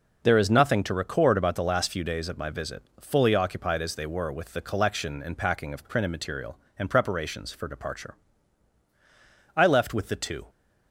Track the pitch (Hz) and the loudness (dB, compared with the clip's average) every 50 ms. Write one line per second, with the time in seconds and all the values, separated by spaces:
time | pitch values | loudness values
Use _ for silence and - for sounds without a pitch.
0 | _ _ _ _ _ 117 117 110 101 95 113 127 143 143 - 104 92 - 98 92 | _ _ _ _ _ 6 6 6 6 6 6 4 6 4 2 0 0 -2 -2 -4
1 | 90 - - 170 165 135 107 98 90 87 85 - 87 87 90 90 87 - - 95 | -4 -2 2 4 4 6 6 4 2 0 0 0 -2 0 0 0 -2 -4 -4 -4
2 | 82 85 82 82 82 87 85 - 76 76 78 82 78 76 - 50 _ _ _ _ | -4 -4 -4 -4 -6 -6 -8 -8 -8 -8 -6 -8 -8 -8 -10 -14 _ _ _ _
3 | - - - 143 127 113 107 95 92 90 - 92 - 90 82 80 82 82 - - | -8 0 2 4 4 6 4 4 2 0 -4 -6 -2 -2 -2 0 -2 -6 -6 -6
4 | 78 78 80 90 87 78 69 76 85 - - 85 - - - 98 104 104 - - | -6 -6 -4 -4 -4 -4 -6 -8 -10 -8 -10 -10 -8 -4 0 0 0 0 0 -2
5 | - 78 73 71 69 82 87 - - 92 85 - 80 73 73 - - _ - 123 | -6 -6 -8 -8 -8 -10 -8 -4 -2 -2 -2 -2 -6 -10 -10 -10 -12 _ -2 -2
6 | 104 90 82 78 - - 73 69 60 57 - _ _ _ _ - 101 95 - 127 | -2 -2 -4 -6 -8 -8 -8 -8 -8 -10 -14 _ _ _ _ -8 -6 2 2 2
7 | 120 113 95 85 78 78 - - 52 - - - - 80 73 - - - 65 - | 2 2 -4 -4 -4 -6 -8 -12 -14 -16 -12 -10 -10 -10 -10 -10 -10 -10 -10 -10
8 | - - - _ _ _ _ _ _ _ _ _ _ _ _ _ _ _ _ _ | -14 -18 -18 _ _ _ _ _ _ _ _ _ _ _ _ _ _ _ _ _
9 | _ _ _ _ _ _ _ _ _ _ _ 156 170 185 143 123 - - - 107 | _ _ _ _ _ _ _ _ _ _ _ 4 6 6 6 4 2 2 -2 -4
10 | 98 - 107 - - - 80 64 60 - _ _ _ _ _ _ _ _ | -2 -2 -6 -6 -4 -8 -8 -10 -10 -14 _ _ _ _ _ _ _ _